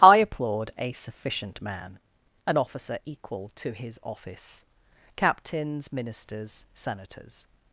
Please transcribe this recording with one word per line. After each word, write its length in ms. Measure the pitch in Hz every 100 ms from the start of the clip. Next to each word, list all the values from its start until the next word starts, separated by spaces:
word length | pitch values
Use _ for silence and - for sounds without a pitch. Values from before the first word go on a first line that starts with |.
I 140 | 190 214
applaud 540 | 208 - 120 104 110 -
a 140 | 127
sufficient 680 | - - - 139 - 101 -
man, 380 | 104 92 90 95 _ _ _ _ -
an 100 | 151
officer 420 | 127 131 - 120
equal 460 | - 147 - 101 101 -
to 160 | 135
his 260 | 107 120 113
office; 580 | - 110 92 92 - - _ _ _ _ - -
captains, 760 | 180 - - 160 151 147 143
ministers, 760 | 131 117 110 - 107 107 - -
senators. 760 | - 135 98 95 - - - - _ _